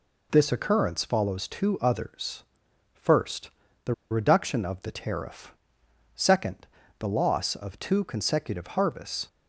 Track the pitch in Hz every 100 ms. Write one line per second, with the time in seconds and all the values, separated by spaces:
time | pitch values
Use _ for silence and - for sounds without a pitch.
0 | _ _ _ 151 147 127 - 208 101 87
1 | - 110 101 95 - - 202 202 123 113
2 | - - - - _ _ _ _ _ _
3 | - 143 - - - _ _ _ - 123
4 | _ 113 107 170 - 123 90 92 107 -
5 | 113 85 - - - _ _ _ _ _
6 | _ - - 190 95 95 - _ - _
7 | 104 107 170 95 - - 98 - - 202
8 | 196 113 - 151 - 90 82 - 196 120
9 | - - - _